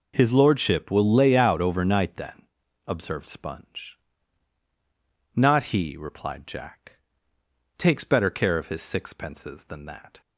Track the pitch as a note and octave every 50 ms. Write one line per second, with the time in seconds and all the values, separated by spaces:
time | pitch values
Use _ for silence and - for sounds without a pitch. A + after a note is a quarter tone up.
0 | _ _ - - B2+ A2+ B2 C3 C#3 D3 D3+ C3 - - F2+ - - - G2 G2+
1 | G#2 G#2 A2 B2 C#3 C#3 B2+ B2+ B2 A2 F2 D#2+ F2 F2+ F2 F2+ F2+ F#2+ G2+ G2+
2 | F#2 - _ F2 D#2 C2+ - - _ _ _ _ _ _ _ _ _ - F2 E2
3 | - - D#2+ C#2+ - - - - - D2+ C#2 - - _ _ - - - - _
4 | _ _ _ _ _ _ _ _ _ _ _ _ _ _ _ _ _ _ _ _
5 | _ _ _ _ _ _ _ A#2 B2+ C#3 D3 D3 - - - G2 E2+ D2+ C2+ D2
6 | D2+ D2 _ - - D2+ C2+ C#2+ D2 - - C#2 C2 - - _ _ - _ _
7 | _ _ _ _ _ _ _ _ _ _ _ _ _ _ _ - - F3 D3 -
8 | - _ C#3 A#2+ G2+ F#2 - - G#2+ F#2+ E2+ D#2+ D#2 - - - - - - F#2
9 | - - - - - D2+ D2+ - - D2 C#2 - - _ E2 D2 D2 D2+ D2 -
10 | - - _ - _ _ _